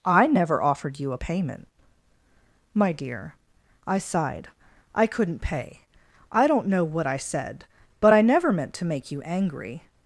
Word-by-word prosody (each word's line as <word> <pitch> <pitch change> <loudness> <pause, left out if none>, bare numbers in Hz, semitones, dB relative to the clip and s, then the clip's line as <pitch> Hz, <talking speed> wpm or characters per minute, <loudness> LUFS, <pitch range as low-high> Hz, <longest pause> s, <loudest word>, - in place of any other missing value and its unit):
I 180 +4 +7
never 175 - +2
offered 145 0 -1
you 140 -1 -4
a 125 - -5
payment, 165 +3 -5 1.1
my 205 -4 +3
dear; 135 -6 -10 0.5
I 190 +1 0
sighed - - -4 0.5
I 220 +1 +4
couldn't 215 -7 -3
pay. - - -7 0.5
I 235 +6 +5
don't 275 -10 +2
know 185 -3 +2
what 160 -1 -3
I 135 0 -1
said, 130 - -7 0.3
but 215 0 +8
I 215 - +9
never 310 +8 +5
meant 150 -8 -3
to 180 - -6
make 145 -5 -5
you 140 -1 -8
angry! 180 0 -5
175 Hz, 160 wpm, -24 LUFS, 145-215 Hz, 1.1 s, I